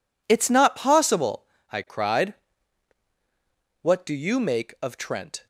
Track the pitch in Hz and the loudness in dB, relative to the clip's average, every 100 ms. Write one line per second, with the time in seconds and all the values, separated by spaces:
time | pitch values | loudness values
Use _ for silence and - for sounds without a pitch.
0 | _ _ - 226 - 247 277 - 247 311 | _ _ 0 0 4 4 4 2 2 4
1 | 302 190 120 - _ _ _ 107 - - | 4 0 -2 -6 _ _ _ -10 -10 -6
2 | 104 117 190 - _ _ _ _ _ _ | -2 0 -2 -6 _ _ _ _ _ _
3 | _ _ _ _ _ _ _ _ 147 180 | _ _ _ _ _ _ _ _ -2 -2
4 | - 143 160 262 202 117 - - 131 - | -2 -6 -2 -2 0 -2 -4 -10 -12 -10
5 | - 113 92 - | -8 -8 -8 -16